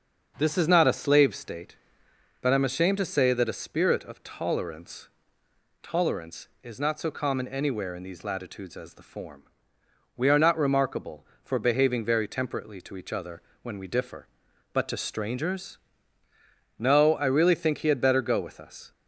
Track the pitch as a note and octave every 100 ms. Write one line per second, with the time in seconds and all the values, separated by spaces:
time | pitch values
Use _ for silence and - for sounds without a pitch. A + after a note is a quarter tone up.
0 | _ _ _ - D3 F#3 D#3 F3 C#3+ -
1 | - D3 C#3 - - E2+ E2+ - _ _
2 | _ _ _ _ B2+ C3+ C3+ - F3 G3
3 | F#3 - B2+ B2 A2+ - - D#3 F3+ B2+
4 | - A#2 - - E3+ C#3+ F2 D#2 F2 -
5 | - _ _ _ _ _ _ _ - E3+
6 | E3+ G2 E2 - - _ B2 G#2+ D3 D3+
7 | E3 - D3 C3 B2+ C3+ D3 A2 F#2 F2+
8 | F#2 E2+ G#2 F#2+ F#2 - F#2+ F#2 E2 -
9 | - G#2+ F2 C#2+ _ _ _ _ _ _
10 | _ - C3 D3 D#3+ D#3+ C#3+ C#3 C3 -
11 | E2+ D#2 _ _ _ B2+ A#2+ A#2 C3+ A#2+
12 | A2 A#2 G#2+ - B2+ A#2 G2+ G2+ - F#2+
13 | - G#2 F2 E2+ _ _ B2 G2+ F#2 A#2+
14 | B2 C#2+ - _ _ _ _ C3 - A#2
15 | - - G#2+ B2 D#3+ F#3 - - _ _
16 | _ _ _ _ _ _ _ _ A#2+ D3
17 | D3+ D#3+ C#3 C#3 F3 F3 D#3+ D3+ D#3 C3+
18 | C3+ C3 A#2+ A2 E2+ - D#2 - - _